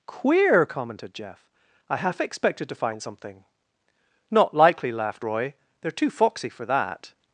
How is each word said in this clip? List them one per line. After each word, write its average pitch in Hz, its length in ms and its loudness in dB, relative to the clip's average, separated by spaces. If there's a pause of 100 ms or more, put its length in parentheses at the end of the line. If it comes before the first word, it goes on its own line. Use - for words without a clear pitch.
"Queer," 311 580 4
commented 117 480 -10
Jeff, 101 340 -16 (400)
"I 139 100 -2
half 175 220 -4
expected 175 500 -2
to - 60 -8
find 110 280 -4
something." 101 420 -14 (840)
"Not 214 240 4
likely," 156 380 6
laughed 110 340 -6
Roy, 117 320 -4 (280)
"they're 156 100 -6
too 302 180 0
foxy - 380 0
for - 180 -12
that." 110 460 -4 (200)